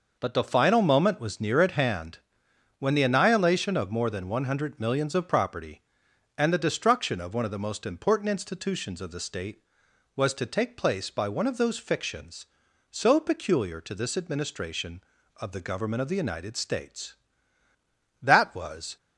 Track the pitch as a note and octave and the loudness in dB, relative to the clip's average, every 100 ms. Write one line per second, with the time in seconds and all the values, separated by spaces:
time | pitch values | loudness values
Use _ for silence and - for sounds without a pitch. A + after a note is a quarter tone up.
0 | _ _ B2 B2+ - B2+ D3+ A#3 F#3 C3+ | _ _ -2 0 2 4 6 6 6 6
1 | F#3+ G3 A2+ - G#2+ C3 F3+ - C3 F#2 | 4 0 -6 -4 0 4 4 2 0 -2
2 | E2 - _ _ _ _ _ _ C3+ D3 | -8 -16 _ _ _ _ _ _ 0 2
3 | C3 C3+ F#3+ A3+ E3+ F3+ - F3 F#2+ A2+ | 4 6 6 6 4 2 0 -2 0 0
4 | A#2 G#2 F#2 A#2+ C3 C#3 D3+ - A2+ C3+ | 0 -2 -4 -2 -2 -2 -4 -4 -2 0
5 | D3+ F#3 F3 C3 F#2+ E2+ D#2 - _ _ | 0 -2 0 0 0 -4 -12 -16 _ _
6 | _ _ _ - D3+ F3 D#3 - A3 A#3+ | _ _ _ 0 2 2 0 2 2 2
7 | - F#2+ F2+ A2+ A2 G2+ G#2 G#2 G#2+ F2 | 0 -4 -4 -4 -2 -2 -4 -6 -8 -2
8 | - G#3+ G#3 G3 - F3+ G3 F#3 - F2+ | 0 2 0 -4 -6 -8 -6 -6 -6 -8
9 | F#2 F2 - F#2+ F#2+ - _ _ _ _ | -10 -10 -8 -8 -8 -10 _ _ _ _
10 | _ - C3+ - A#2+ - A#3+ - D#3 G2 | _ 0 0 0 -4 -2 -2 0 0 0
11 | - - G#2 A2 A#3+ A#3+ A#3 - - D#3 | -4 -4 -2 -2 -4 0 -2 -2 -4 -4
12 | - - D#2+ - - _ _ _ _ - | -4 -8 -14 -18 -20 _ _ _ _ 0
13 | A3 D4+ D#4 D#4 - D#3 F#2 D#2+ - G2 | 4 4 2 -4 0 0 0 -6 -10 -6
14 | A#2+ F#3 F3 C#3+ D3 - E2+ E2 F2 F2 | -4 -4 -4 -4 -4 -6 -8 -6 -8 -10
15 | _ _ _ - A2 F#2+ F2+ F#2+ G#2+ A#2 | _ _ _ -12 -8 -8 -6 -4 -2 -2
16 | C3+ G3 C3+ E2 F#2 - - F#2+ C#2+ - | -2 -2 -2 -4 -8 -8 -4 -4 -4 -14
17 | - - _ _ _ _ _ _ _ _ | -16 -16 _ _ _ _ _ _ _ _
18 | _ _ C3 F3 A#3 - D#2+ D#2+ - - | _ _ 6 6 6 -4 -8 -8 -12 -14
19 | _ | _